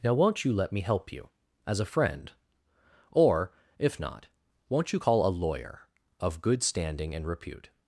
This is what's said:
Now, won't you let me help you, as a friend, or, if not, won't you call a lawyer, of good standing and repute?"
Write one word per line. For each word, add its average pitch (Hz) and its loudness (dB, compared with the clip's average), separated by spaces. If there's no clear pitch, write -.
Now, 120 4
won't 180 2
you 135 2
let 98 0
me 101 -2
help 98 -2
you, - -14
as 101 0
a 107 0
friend, 87 -2
or, 92 4
if - -2
not, - -10
won't 156 0
you 190 0
call 113 4
a 95 4
lawyer, 82 -4
of 82 -4
good 120 0
standing 80 -4
and 78 -6
repute?" - -10